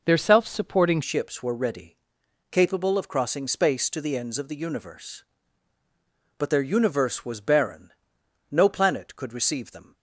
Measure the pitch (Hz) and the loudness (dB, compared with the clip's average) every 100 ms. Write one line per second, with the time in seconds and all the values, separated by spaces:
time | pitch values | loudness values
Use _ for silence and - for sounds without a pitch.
0 | - 165 - 214 - - 190 190 175 165 | 2 2 6 4 4 -8 -2 2 4 2
1 | - 147 110 - 123 120 123 98 85 _ | 0 -4 -4 -6 -6 -2 -4 -4 -16 _
2 | _ _ _ _ _ 185 180 185 190 196 | _ _ _ _ _ 2 2 2 0 -2
3 | - 139 123 143 135 - 160 131 - 160 | -2 -2 -2 -4 -6 0 2 2 -4 -4
4 | 147 131 120 117 139 147 165 131 90 80 | -4 -4 -4 -8 -8 -8 -6 -6 -10 -16
5 | - - _ _ _ _ _ _ _ _ | -16 -18 _ _ _ _ _ _ _ _
6 | _ _ _ _ 147 143 135 208 220 143 | _ _ _ _ 0 0 2 0 2 2
7 | 127 - 123 110 104 147 107 80 - _ | -2 -2 -8 -8 2 2 2 -6 -20 _
8 | _ _ _ _ _ 147 196 - 190 123 | _ _ _ _ _ 2 2 4 0 0
9 | - - 127 117 - 143 113 85 - _ | -10 -12 -10 -4 -4 -4 -8 -16 -20 _